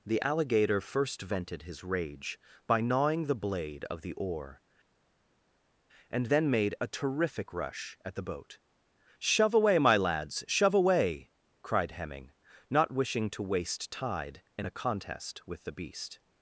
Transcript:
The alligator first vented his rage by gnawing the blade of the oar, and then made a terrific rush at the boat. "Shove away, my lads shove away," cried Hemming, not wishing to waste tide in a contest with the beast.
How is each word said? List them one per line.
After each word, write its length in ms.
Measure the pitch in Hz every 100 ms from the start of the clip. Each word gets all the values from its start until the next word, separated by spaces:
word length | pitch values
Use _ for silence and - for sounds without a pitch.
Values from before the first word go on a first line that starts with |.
The 160 | 101 110
alligator 600 | 139 156 139 110 104 101
first 400 | - 135 139 -
vented 420 | 92 95 87 78
his 200 | 78 82
rage 560 | 92 92 80 71 - - _ -
by 160 | - 113
gnawing 440 | 117 131 147 160
the 100 | 147
blade 500 | 123 101 95 78 73
of 160 | - 85
the 120 | 90
oar, 480 | - 95 80 69 65 _ _ _ _ _ _ _ _ _ _ _ _ _ - _
and 160 | 123 117
then 240 | 147 156
made 240 | 120 101 -
a 80 | 117
terrific 680 | - 139 139 165 - 95
rush 440 | 87 69 - - -
at 100 | 95
the 80 | 98
boat. 380 | 92 73 - - _ _ _ _ _ _
"Shove 340 | - - 214
away, 240 | 220 214 175
my 200 | 135 107
lads 460 | 92 80 76 - -
shove 260 | - 196
away," 580 | 196 185 180 95 73 - _ _ _
cried 300 | - 107 85
Hemming, 400 | - 78 69 65 _ _ - _
not 220 | 143 160
wishing 380 | 127 127 123 107
to 100 | -
waste 480 | 98 92 87 - -
tide 540 | - 127 90 71 71 _ -
in 80 | 107
a 60 |
contest 760 | - 127 101 85 69 - - -
with 160 | 87
the 80 | -
beast. 480 | 78 80 - - - _ _